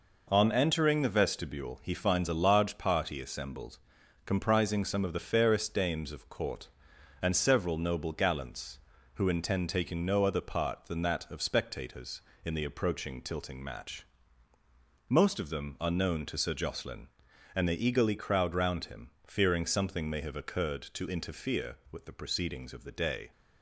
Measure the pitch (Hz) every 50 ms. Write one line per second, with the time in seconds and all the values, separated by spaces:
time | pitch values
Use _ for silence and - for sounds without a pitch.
0 | _ _ _ _ _ - 98 101 107 110 107 123 139 160 156 165 156 151 151 151
1 | 143 113 95 107 98 87 - - - 71 76 71 67 62 65 - - 92 87 -
2 | - 104 90 90 87 87 82 82 87 95 101 104 104 101 - - - 98 90 80
3 | 73 - 73 67 67 - - 78 67 69 65 65 58 57 - - - _ _ _
4 | - _ _ _ _ - 107 95 - - 110 110 110 98 107 104 95 - - 101
5 | 98 90 82 85 - - - 113 117 113 110 104 - - - 101 95 87 82 78
6 | 78 69 73 71 - - - - 82 71 62 62 - - _ _ - - - -
7 | - - - - - 90 90 - - 135 135 117 90 87 80 80 85 87 87 82
8 | 76 80 76 - 98 92 80 71 65 62 - - - - - - - - - -
9 | - - _ - 98 92 87 85 82 - 101 92 90 82 - 92 85 - 87 85
10 | 85 92 101 101 101 98 87 90 - - - 87 76 67 - - - - 85 82
11 | 85 87 82 - - - 82 80 - - - 117 113 - - - 64 64 - 65
12 | 62 - - - _ - - _ - 82 80 78 76 73 - - - 90 82 -
13 | - 71 65 60 - - 85 73 - - 67 65 67 69 58 52 - - - -
14 | - _ _ _ _ _ _ _ - _ _ _ _ _ _ - _ _ _ _
15 | _ _ 123 151 196 196 - - 90 73 78 73 71 71 69 - 82 85 85 90
16 | 95 92 85 78 73 - - 76 - 87 78 - 85 73 - - - 69 60 53
17 | 55 - _ _ _ _ - - - - - 95 90 87 85 82 113 123 123 127
18 | 117 107 104 - - - 101 95 90 85 85 90 90 90 90 80 - - 55 53
19 | 60 - _ _ _ - - - 98 92 87 85 85 - - 101 95 92 - 87
20 | 78 78 78 76 71 78 67 73 - - - 90 87 76 71 69 - - _ -
21 | 92 78 90 85 - - 78 - - 135 127 87 62 60 60 - _ - - 71
22 | - - - - 78 - - - 90 80 - 65 64 64 - 60 67 - - -
23 | 85 78 65 50 53 - _ _ _ _ _ _